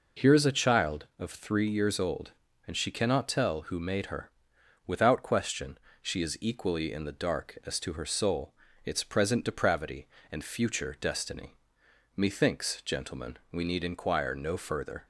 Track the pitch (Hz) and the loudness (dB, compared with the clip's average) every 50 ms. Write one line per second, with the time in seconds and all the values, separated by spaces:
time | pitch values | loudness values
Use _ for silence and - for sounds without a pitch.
0 | _ _ _ - - 135 147 151 143 139 135 - - 127 117 113 85 76 76 - | _ _ _ 4 8 8 8 8 6 4 2 4 4 6 6 6 4 2 -2 -6
1 | - _ _ - 90 87 - - - - 107 104 107 107 107 104 104 104 98 - | -10 _ _ -10 -10 -10 -10 -14 -4 0 2 2 2 2 2 2 2 2 2 0
2 | 95 87 78 - - - _ _ _ _ _ _ _ - 87 - - - - - | 0 -2 -2 -4 -8 -12 _ _ _ _ _ _ _ -8 -4 -4 -4 -4 -2 0
3 | 117 117 131 139 120 - - 143 127 101 80 78 78 - 92 87 82 90 95 101 | 2 2 2 2 0 0 0 0 0 0 0 -2 -4 -6 -6 -4 -2 -2 -2 -2
4 | 95 - - - - - _ _ _ _ _ _ _ _ _ _ _ - - - | -4 -4 -8 -10 -10 -12 _ _ _ _ _ _ _ _ _ _ _ -6 0 4
5 | 110 117 127 - - - 117 101 - - - - - 67 67 _ _ - - _ | 6 6 6 4 2 0 0 0 2 -2 -6 -6 -8 -10 -12 _ _ -20 -20 _
6 | - - - 95 82 78 73 - - 113 120 - - 95 85 82 80 71 55 76 | -8 -4 -2 0 0 -2 -4 -4 -4 -4 -4 -2 -2 0 0 0 -2 -2 -4 -4
7 | 76 73 76 - 87 87 80 69 - - - - - 82 - - - 92 80 82 | -6 -8 -6 -4 -2 0 0 -2 -4 -8 -18 -14 -10 -6 -6 -4 -4 -4 -4 -4
8 | 78 - - - 110 101 87 71 69 - _ _ - _ _ - - - - - | -4 -4 -2 2 2 2 2 0 -4 -8 _ _ -20 _ _ -10 -8 -4 -4 -4
9 | - - - 113 104 104 123 117 - - - - - 98 85 76 78 - 69 69 | -4 0 2 2 4 4 2 0 0 -2 -2 2 2 2 2 2 -2 -8 -8 -10
10 | - _ - - - _ - 80 - - - - 117 117 - - 71 65 67 _ | -12 _ -20 -20 -16 _ -10 -8 -8 -8 -2 0 0 0 0 -2 -6 -6 -8 _
11 | - 82 73 - - - 71 71 - - _ _ _ _ _ _ _ _ _ _ | -2 -2 -2 -2 -6 -6 -8 -10 -10 -14 _ _ _ _ _ _ _ _ _ _
12 | _ _ _ - 98 98 - - 151 123 - - - - - - _ - 82 69 | _ _ _ 0 0 0 4 4 2 2 2 0 -6 -6 -6 -6 _ -6 -4 -4
13 | 64 - - 65 62 60 - - _ _ - 85 87 85 90 90 82 87 87 - | -6 -8 -10 -8 -8 -10 -12 -14 _ _ -4 -2 -2 0 0 0 -2 -4 -6 -4
14 | - 95 87 78 71 64 67 69 69 78 87 98 - - 80 73 67 - - - | -2 0 0 0 0 -2 -4 -4 -4 -4 -4 -4 -4 -4 -4 -4 -4 -6 -10 -12
15 | - | -12